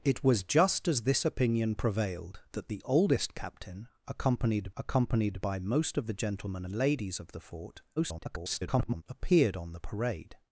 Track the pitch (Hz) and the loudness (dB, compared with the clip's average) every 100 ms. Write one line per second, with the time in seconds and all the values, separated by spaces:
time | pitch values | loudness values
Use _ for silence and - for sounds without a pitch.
0 | 143 127 135 113 92 147 180 - - 127 | 2 4 4 4 4 4 4 2 0 0
1 | 110 135 160 - 123 113 113 104 117 101 | 0 0 0 2 2 4 2 2 0 2
2 | 101 87 85 - - - - 104 - 139 | -2 -2 -8 -14 -10 -10 -6 -8 2 4
3 | 196 135 - - 90 - - 90 117 _ | 4 2 0 -6 -10 -10 -12 -12 -14 _
4 | - - 131 123 117 107 92 - - 131 | -12 -2 0 2 2 0 -4 -8 0 0
5 | 123 117 107 95 101 98 92 131 160 - | 2 2 2 0 -2 -2 0 0 0 -2
6 | 113 107 107 98 101 92 92 104 135 143 | -4 -4 -4 -2 -4 -6 -4 0 0 0
7 | 98 - 85 85 - 82 87 - _ - | -4 -6 -10 -14 -12 -12 -12 -16 _ -4
8 | 165 82 - 85 87 - 90 123 - 101 | -4 -4 -8 -8 -8 -6 0 0 0 -4
9 | - 135 - 175 117 90 85 82 - 104 | -8 -6 4 4 4 0 -8 -8 -6 -4
10 | 120 87 80 - _ | -4 -4 -10 -20 _